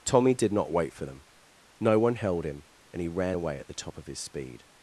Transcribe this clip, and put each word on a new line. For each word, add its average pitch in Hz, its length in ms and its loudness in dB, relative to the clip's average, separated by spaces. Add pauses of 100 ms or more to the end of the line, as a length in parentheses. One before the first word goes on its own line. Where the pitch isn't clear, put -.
Tommy 127 280 6
did 113 180 2
not 87 200 0
wait 82 220 0
for - 120 -10
them. 67 220 -12 (560)
No 110 180 6
one 120 180 4
held 90 280 -2
him, 73 200 -8 (280)
and 87 80 -6
he 85 60 -2
ran 90 300 -2
away 82 240 -4
at 67 80 -12
the - 80 -14
top - 240 -12
of 73 80 -16
his 69 140 -12
speed. 64 440 -12 (180)